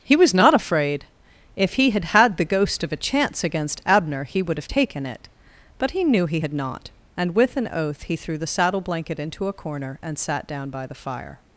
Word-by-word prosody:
He 280 - +6
was 350 +1 +7
not 185 +13 +8
afraid! 145 - +1 0.5
If 195 -1 +1
he 265 +2 +4
had 210 -5 -1
had 210 +2 +6
the 175 - +1
ghost 195 +2 +1
of 170 - -4
a 155 - -3
chance 280 - 0
against 155 -3 -2
Abner 160 -8 +3
he 190 +8 -2
would 170 -4 -3
have 150 - -9
taken 225 - -1
it. 125 -3 -12 0.5
But 265 +1 -1
he 375 +1 -1
knew 220 - +3
he 165 0 -2
had 155 -2 -4
not, 135 -3 -6 0.2
and 180 -1 -3
with 245 +2 +4
an 235 -4 -2
oath 150 -3 -4
he 170 - -3
threw 160 0 -7
the 165 +1 -6
saddle 180 +4 +1
blanket 165 -3 -6
into 160 +7 -6
a 200 - -3
corner 145 -6 -9
and 160 -3 -8
sat 145 -1 -2
down 140 -2 -8
by 135 -1 -9
the - - -14
fire. - - -10
170 Hz, 230 wpm, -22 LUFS, 150-200 Hz, 0.5 s, not